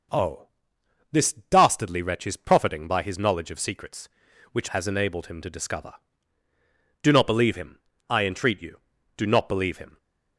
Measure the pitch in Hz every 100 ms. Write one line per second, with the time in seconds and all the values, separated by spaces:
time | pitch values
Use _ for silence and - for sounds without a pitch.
0 | _ 120 90 - - _ _ _ _ _
1 | _ 151 - - _ 185 170 - 98 87
2 | 87 87 104 - - 185 98 80 80 90
3 | 87 90 104 87 82 85 - 101 - -
4 | - _ _ _ _ 120 - 98 95 98
5 | 101 87 - 82 87 80 - 82 - -
6 | _ _ _ _ _ _ _ _ _ _
7 | 147 143 117 113 117 90 76 - _ _
8 | _ 117 101 92 131 92 82 - _ _
9 | _ - 104 117 - 98 92 80 - 73
10 | _ _ _